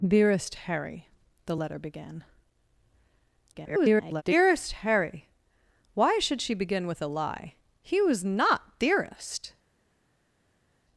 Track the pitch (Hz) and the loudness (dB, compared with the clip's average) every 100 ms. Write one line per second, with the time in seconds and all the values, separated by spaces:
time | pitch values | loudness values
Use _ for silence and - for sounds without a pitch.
0 | 190 208 208 196 - - - 160 143 170 | 6 6 6 2 -2 -12 -6 -6 -6 -12
1 | - _ _ _ - 165 156 147 151 151 | -18 _ _ _ -8 -6 -6 -8 -12 -14
2 | 151 160 - _ _ _ _ _ _ _ | -14 -16 -18 _ _ _ _ _ _ _
3 | _ _ _ _ _ - - 415 277 214 | _ _ _ _ _ -16 -4 2 6 4
4 | 214 160 - 320 381 330 - - 214 214 | 2 -4 2 4 6 4 -2 -6 0 0
5 | 170 143 _ _ _ _ _ _ _ - | 0 -8 _ _ _ _ _ _ _ 0
6 | 269 440 - 277 - 208 185 196 175 165 | 2 2 0 -4 -4 -4 -2 -2 -4 -4
7 | 147 151 151 - 156 _ _ _ - 370 | -4 -4 -4 -6 -14 _ _ _ -2 2
8 | 392 220 190 196 349 - - _ 269 381 | 2 2 -2 0 0 0 -4 _ 0 0
9 | - - - - - _ _ _ _ _ | -2 -12 -12 -12 -14 _ _ _ _ _
10 | _ _ _ _ _ _ _ _ _ | _ _ _ _ _ _ _ _ _